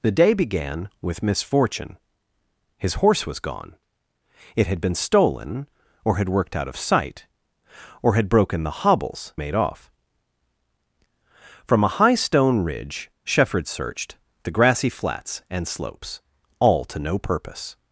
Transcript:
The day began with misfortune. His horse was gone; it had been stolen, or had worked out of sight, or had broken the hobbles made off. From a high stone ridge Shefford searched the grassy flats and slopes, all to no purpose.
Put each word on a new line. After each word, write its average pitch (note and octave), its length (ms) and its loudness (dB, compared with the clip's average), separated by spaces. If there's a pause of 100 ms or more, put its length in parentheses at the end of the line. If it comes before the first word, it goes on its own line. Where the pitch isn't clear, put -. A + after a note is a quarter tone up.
The A2 80 2
day E3+ 220 4
began F2+ 560 -4 (100)
with F2 220 -6
misfortune. G#2+ 760 0 (800)
His F#2 160 -2
horse - 320 2
was C#2+ 120 -8
gone; - 360 -10 (800)
it G#2+ 100 4
had F2 160 -4
been F2 140 -2
stolen, G#2 720 0 (360)
or G#2+ 140 0
had G2 100 0
worked F#2 280 0
out C#2+ 120 -4
of C2 80 -12
sight, - 520 -2 (760)
or A#2 140 2
had G#2+ 120 2
broken F#2+ 360 2
the D#2 200 -8
hobbles - 540 0
made D3 160 -6
off. - 340 -4 (1800)
From G#2+ 200 4
a G2+ 120 0
high A#3 200 6
stone C3 480 2
ridge C#2+ 480 -8 (120)
Shefford - 440 2
searched - 480 -8 (260)
the - 80 -6
grassy A#2+ 400 4
flats - 580 -6
and F2+ 200 -4
slopes, - 540 -10 (360)
all F2 280 4
to - 120 -10
no D#2 180 -2
purpose. - 600 -6 (160)